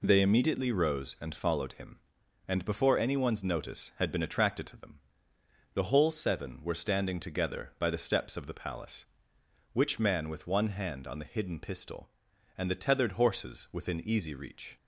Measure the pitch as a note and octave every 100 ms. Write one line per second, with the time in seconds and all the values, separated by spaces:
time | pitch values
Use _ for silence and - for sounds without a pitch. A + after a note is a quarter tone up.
0 | G2+ G2 G2 A2+ C3+ C3+ C3 G2+ D#2+ C#2
1 | C#2 - D#2+ - F2+ D#2 C2+ - G#1+ G#1+
2 | _ _ _ _ - F#2 F2 G2+ C3+ G#2
3 | A#2+ C#3 B2+ G#2 F#2 E2+ - G#1+ - -
4 | F2 D#2+ E2+ - G#2 - D#2 - - D2+
5 | _ _ _ _ _ _ _ - F#2+ C3+
6 | D#3 - A#2 F2 C#2 C2 D#2 E2 - G2
7 | F#2+ F2+ F2 D#2+ D#2+ - - _ E2+ D#2+
8 | - G2+ - E2+ C#2+ - D2 A#1+ - -
9 | - _ _ _ _ _ _ A#2 D3 -
10 | G#2+ F2 D#2 D#2 - G2 G#2+ F#2+ F#2 C2+
11 | B1+ D2 D2+ A2+ F#2+ D#2+ - F#2 - -
12 | - _ _ _ _ - F#2 F#2 - C3
13 | A#2+ F#2 A#2+ - - A1+ - F2 F2+ E2
14 | F#2 A2+ D#2+ C#2 C#2 - - -